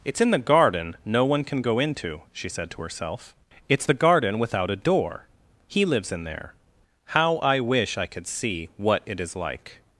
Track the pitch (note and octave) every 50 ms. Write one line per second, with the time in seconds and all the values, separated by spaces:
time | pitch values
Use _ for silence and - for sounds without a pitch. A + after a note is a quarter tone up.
0 | _ C3+ C#3 - A#3 A#3+ A3 D3 A#2 - D3 E3 D#3 A#2 F2+ E2+ E2 E2 E2+ -
1 | _ G#2+ A2 A#2+ B2+ C3+ D3 D3 C#3 - C#3+ C3+ A#2+ A#2+ A2+ A#2 C#3 D#3 C#3+ -
2 | - F2 D#2 D#2 - _ _ - - F#2 - - E2+ E2 - - E2 E2 - -
3 | E2+ D#2+ E2+ - - - _ _ _ _ - - _ - C#3 - - - C#3+ B2
4 | D#3+ E3 F3 D#3+ B2 G2 G#2 A2 A#2 A2 - G2 F2+ F#2 G2+ G2 - D#3+ F#3+ E3+
5 | G2 D#2+ - - - _ _ _ _ _ _ _ _ _ - G3+ G3+ F3+ C#3+ A2
6 | F#2+ - - F2 E2 D#2+ D#2 - - - - _ _ _ _ _ _ _ _ _
7 | _ - - D#3 D#3+ E3 E3 - - C#3 C#3 C3+ B2 A#2 C3 B2+ G#2 - - G2+
8 | F2+ - - F#2 E2+ - - - - A#2 F#2 E2 E2 - _ - G2+ G#2+ G#2 -
9 | - - G2 F2 F2+ E2 - F#2 F2 D2+ B1 - _ - - - _ _ _